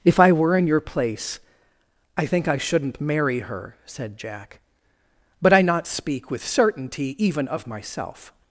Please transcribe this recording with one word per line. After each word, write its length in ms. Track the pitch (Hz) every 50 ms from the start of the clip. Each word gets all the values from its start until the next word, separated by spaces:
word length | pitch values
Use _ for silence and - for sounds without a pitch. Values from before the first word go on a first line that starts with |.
| _
"If 160 | 180 175 -
I 120 | 180 185
were 260 | 175 156 160 160 180
in 120 | 185 180
your 120 | 160 151 156
place 600 | - - - 151 127 117 107 - - - - - _ _ _ _ _ _ _ _ _ _ _ _ _ _ _
I 80 | - 160
think 220 | 127 185 180 156
I 100 | 170 147
shouldn't 420 | 135 - - 170 165 139 135 123 -
marry 400 | 147 151 147 156 147 135 123 123
her," 360 | 104 107 113 92 - - - _ _
said 320 | - - - 120 107 101
Jack; 420 | 107 - 110 104 101 98 _ - _ _ _ _ _ _ _ _ _ _ _ _ _ _ _ _ _
"but 120 | - 190 190
I 80 | 190
not 260 | 185 175 170 170 -
speak 460 | - - - - - 143 123 - -
with 120 | 131 117 -
certainty 720 | - - - 226 214 - 139 131 131 - - 139 135 139 - 214
even 240 | 196 147 151 135 123
of 180 | - 165 -
myself." 680 | 120 113 104 - - - - 104 87 - - - - _ _ _ _